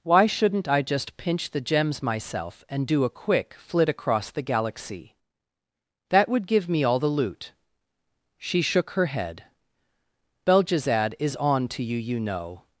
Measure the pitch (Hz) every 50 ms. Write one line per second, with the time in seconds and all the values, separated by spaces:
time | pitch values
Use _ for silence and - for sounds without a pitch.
0 | _ 165 170 185 208 220 - - 220 202 185 202 175 151 139 143 135 - 143 139
1 | - - _ - - 175 170 175 - - - 147 123 - 156 151 151 156 143 -
2 | - 120 110 110 - - - 98 85 87 - - _ _ 139 139 135 117 156 147
3 | 131 120 _ - - - 190 123 - _ - - - - - 170 165 156 143 -
4 | - - 117 107 101 - _ 151 131 135 127 110 113 110 - - - - 104 87
5 | 73 - _ _ _ _ _ _ _ _ _ _ _ _ _ _ _ _ _ _
6 | _ _ - 190 214 - 247 247 190 175 220 214 180 170 175 156 143 120 123 127
7 | 143 147 147 147 127 98 - _ - - _ _ _ _ _ _ _ _ _ _
8 | _ _ _ _ _ _ _ _ - - - 180 165 - - 185 165 - - 190
9 | 185 143 131 123 90 85 85 - - _ _ _ _ _ _ _ _ _ _ _
10 | _ _ _ _ _ _ _ _ _ 185 185 196 185 - 180 156 131 143 117 110
11 | 107 110 110 - 147 147 135 - 143 147 139 131 127 117 - - 123 113 120 117
12 | 113 117 123 117 110 104 98 87 85 85 90 90 _ _ _ _